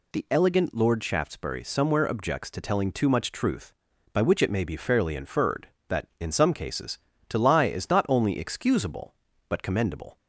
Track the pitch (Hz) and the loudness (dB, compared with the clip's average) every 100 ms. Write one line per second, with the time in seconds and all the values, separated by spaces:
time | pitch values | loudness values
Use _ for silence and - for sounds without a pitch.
0 | _ - - 143 185 180 180 113 113 113 | _ -8 0 4 4 4 0 2 2 2
1 | - 85 76 - 76 64 60 - 151 151 | 0 -2 -2 -6 -6 -6 -4 0 2 2
2 | 151 113 87 69 - - - 101 98 - | 0 -2 -4 -6 -6 -10 -2 0 0 0
3 | 139 127 - - 107 67 - _ _ _ | 2 2 0 -2 -2 -2 -12 _ _ _
4 | _ 104 113 190 - 98 87 78 - 120 | _ 0 2 4 2 0 -2 -4 0 2
5 | 85 71 69 - 104 - - _ _ 82 | 2 -4 -4 -2 -2 -2 -12 _ _ -6
6 | - _ 82 80 160 160 69 - - - | -6 _ -6 2 2 2 -6 -8 -10 -14
7 | _ _ _ 113 123 160 117 90 - 185 | _ _ _ 2 4 4 2 -2 0 0
8 | - 127 107 - - - 247 254 95 64 | 2 2 2 -2 -6 -4 0 0 0 -8
9 | - _ _ _ _ 85 - 98 113 71 | -14 _ _ _ _ -6 -2 0 0 -4
10 | - _ | -14 _